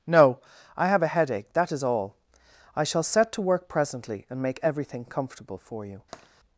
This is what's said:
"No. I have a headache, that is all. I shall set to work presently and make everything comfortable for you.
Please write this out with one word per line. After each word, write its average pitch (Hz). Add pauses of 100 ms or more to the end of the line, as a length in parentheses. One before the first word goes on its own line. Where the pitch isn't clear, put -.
"No. 151 (360)
I 170
have 190
a 156
headache, 127
that 170
is 139
all. 113 (600)
I 147
shall 160
set 220
to 220
work 185
presently 120
and 131
make 131
everything 139
comfortable 120
for 107
you. 98 (560)